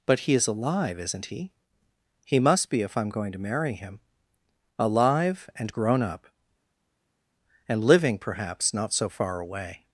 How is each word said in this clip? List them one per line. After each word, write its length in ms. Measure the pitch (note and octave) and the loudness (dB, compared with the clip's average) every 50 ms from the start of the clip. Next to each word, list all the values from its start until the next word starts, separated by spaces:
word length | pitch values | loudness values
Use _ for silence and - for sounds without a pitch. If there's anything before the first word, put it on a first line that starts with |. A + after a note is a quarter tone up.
| _ | _
"But 160 | - C3 - | 2 2 2
he 120 | - - C#3 | 4 2 2
is 140 | B2 - | 2 2
alive, 520 | - G#2 G#2+ A#2 C#3 F3 G3+ E3+ G#2 F2+ F2 | 0 -2 -4 -4 -4 -2 -2 -2 -4 -4 -6
isn't 280 | F2+ - - F#2+ - | -8 -8 -8 -8 -8
he? 260 | - - - F#3 F#3+ _ _ _ _ _ _ _ _ _ _ _ _ _ _ _ | -10 -8 -10 -10 -10 _ _ _ _ _ _ _ _ _ _ _ _ _ _ _
He 140 | - C#3+ C3 | 2 2 4
must 300 | B2 C#3+ F3+ F#3+ - _ | 6 6 4 4 0 _
be, 120 | D3 A#2 | -2 -2
if 160 | G2+ G2 - | -2 0 0
I'm 120 | B2 G#2+ G#2 | -2 -2 0
going 220 | G#2 A2 G#2 G2+ F#2 | -2 -4 -4 -4 -6
to 60 | F#2+ | -8
marry 340 | G2 G2+ A#2 D3 D#3+ D3 G#2+ | -6 -4 -4 -2 -2 -4 -4
him. 260 | E2 - G2 G2+ G#2+ _ _ _ _ _ _ _ _ _ _ _ _ _ _ _ - | -6 -10 -14 -16 -18 _ _ _ _ _ _ _ _ _ _ _ _ _ _ _ 0
Alive, 720 | A2+ A2 G#2+ A2+ A#2+ C3 C#3 D#3 E3+ F#3 F#3+ - - - _ | 0 2 4 6 6 6 4 4 2 0 -2 -4 -10 -18 _
and 180 | - A#2 G#2+ | -6 -6 -6
grown 320 | - - A2 A2 B2+ C3 A#2+ | -2 0 2 2 2 2 2
up, 240 | F#2 D#2 D2+ _ _ _ _ _ _ _ _ _ _ _ _ _ _ _ _ _ _ _ _ _ _ _ _ _ _ _ _ _ | -2 -4 -10 _ _ _ _ _ _ _ _ _ _ _ _ _ _ _ _ _ _ _ _ _ _ _ _ _ _ _ _ _
and 160 | - A#2 A2 A2 | -4 -2 0 6
living, 340 | B2 E3 F3+ D#3+ C3 G#2+ | 6 6 6 6 0 -2
perhaps, 540 | F#2+ - - F#2+ - G#2+ F2 F2+ _ - - | -2 -6 -8 -6 -6 -8 -8 -6 _ -4 -2
not 220 | - G#2 G#2+ G#2+ - | -2 -2 -4 -4 -2
so 160 | - A2 F#2+ | -4 -4 -4
far 300 | - - G#2+ F#2 F#2 F2 | -2 -4 -4 -4 -2 -6
away. 460 | F2 F2 F#2+ G2 F#2+ F2 F#2 - _ _ | -8 -8 -8 -8 -8 -10 -12 -16 _ _